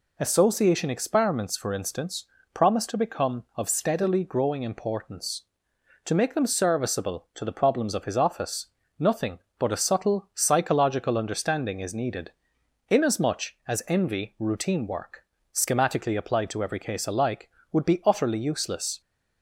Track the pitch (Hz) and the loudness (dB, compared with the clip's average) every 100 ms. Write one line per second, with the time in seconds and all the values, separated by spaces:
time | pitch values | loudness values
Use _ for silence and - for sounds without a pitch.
0 | _ _ 151 - 208 - 202 165 147 120 | _ _ 0 4 4 6 2 2 0 -4
1 | - 214 220 139 101 - 104 98 98 - | 0 2 2 0 -4 -4 -4 -4 -4 -6
2 | 170 - - _ _ - 175 226 - 208 | -6 -8 -12 _ _ 4 4 4 -2 -4
3 | 220 - 131 123 - - 104 - 165 165 | -4 0 -2 -2 -8 -6 -4 -2 -2 0
4 | 190 185 180 127 139 143 117 110 113 110 | 2 0 0 0 0 -2 -6 -6 -6 -6
5 | - 92 - - _ _ _ _ _ _ | -8 -12 -10 -10 _ _ _ _ _ _
6 | - 165 262 320 254 - 180 165 123 - | -2 2 2 0 0 2 2 2 0 -2
7 | 98 87 _ - 107 - 139 127 107 95 | -4 -6 _ -8 -8 2 2 2 -2 -4
8 | - 104 165 - - - - _ _ _ | -2 0 0 0 -6 -8 -10 _ _ _
9 | 165 226 110 87 _ _ 117 104 - 185 | 0 0 -6 -6 _ _ -2 0 0 2
10 | 202 202 _ - - 151 - 147 139 131 | 2 0 _ -2 2 2 4 2 4 2
11 | 131 117 110 101 - 156 117 95 92 110 | 0 0 0 -2 -2 -2 -2 -4 -6 -4
12 | 123 98 82 _ _ _ _ _ _ 247 | -4 -6 -10 _ _ _ _ _ _ 4
13 | 311 - 135 - - _ - 117 - 180 | 4 2 0 0 -8 _ -6 -6 0 0
14 | 180 104 104 _ 110 107 - 180 104 92 | 0 -2 -6 _ -2 -2 0 -2 -2 -6
15 | - - _ _ _ - - 127 131 117 | -8 -20 _ _ _ -4 0 2 2 0
16 | - 104 - 117 104 107 98 101 - 101 | 0 -2 0 0 0 -4 -4 -4 -6 -6
17 | - 107 135 104 - _ _ 160 151 175 | -2 0 0 -2 -12 _ _ 0 2 4
18 | - - 127 110 131 156 - 87 - - | 2 2 0 0 -2 -4 -4 -4 -6 -8
19 | _ _ _ _ | _ _ _ _